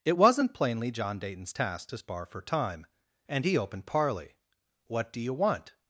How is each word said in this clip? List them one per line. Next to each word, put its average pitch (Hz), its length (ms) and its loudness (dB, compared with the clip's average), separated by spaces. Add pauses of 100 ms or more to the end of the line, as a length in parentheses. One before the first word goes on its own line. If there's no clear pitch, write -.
It 170 140 2
wasn't 247 360 6
plainly 120 360 0
John 104 300 -4
Dayton's 92 340 -8
task 92 380 -4
to 113 100 -10
spar 87 300 -8
for - 160 -12
time, 95 440 -2 (420)
and 139 160 -2
he 180 140 2
opened 98 280 -4
parley." 123 500 -2 (500)
What 113 280 -4
do 120 60 -6
you 120 120 -2
want? 160 440 -2 (140)